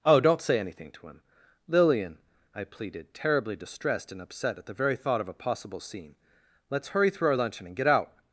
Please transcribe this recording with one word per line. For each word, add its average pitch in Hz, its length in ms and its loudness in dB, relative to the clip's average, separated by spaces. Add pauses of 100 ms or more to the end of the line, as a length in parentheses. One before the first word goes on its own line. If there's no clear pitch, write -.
"Oh, 151 160 8
don't 156 220 4
say 127 160 2
anything 85 360 -6
to - 160 -18
him, 73 120 -20 (460)
Lillian," 139 500 2 (380)
I 104 80 -6
pleaded, 87 500 -12
terribly 131 420 0
distressed 92 560 -6
and 95 80 -12
upset 104 380 -6
at - 80 -20
the 113 80 -12
very 131 220 0
thought 120 260 -2
of 95 80 -4
a 92 40 -10
possible 101 460 -6
scene. 80 360 -14 (560)
"Let's 139 260 -4
hurry 196 140 4
through 165 160 -2
our 139 100 4
luncheon 113 320 -2
and 90 80 -14
get 135 140 2
out." 123 240 4 (200)